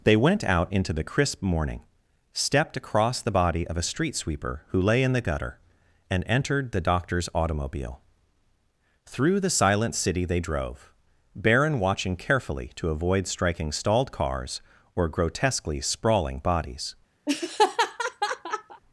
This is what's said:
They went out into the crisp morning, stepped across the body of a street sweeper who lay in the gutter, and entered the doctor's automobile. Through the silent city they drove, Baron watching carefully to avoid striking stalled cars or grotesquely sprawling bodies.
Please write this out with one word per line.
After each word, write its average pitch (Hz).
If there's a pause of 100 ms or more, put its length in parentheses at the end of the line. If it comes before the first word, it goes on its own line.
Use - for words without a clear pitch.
They 107
went 156
out 87
into 95
the 78
crisp -
morning, 78 (520)
stepped -
across 117
the 113
body 87
of 82
a 85
street -
sweeper 71
who 95
lay 113
in 131
the 127
gutter, 71 (520)
and 92
entered 135
the 95
doctor's 87
automobile. 71 (1040)
Through 180
the 185
silent 104
city 90
they 87
drove, 67 (420)
Baron 127
watching 95
carefully 85
to 82
avoid 90
striking 85
stalled 113
cars 65 (340)
or 87
grotesquely 82
sprawling 82
bodies. 73 (2000)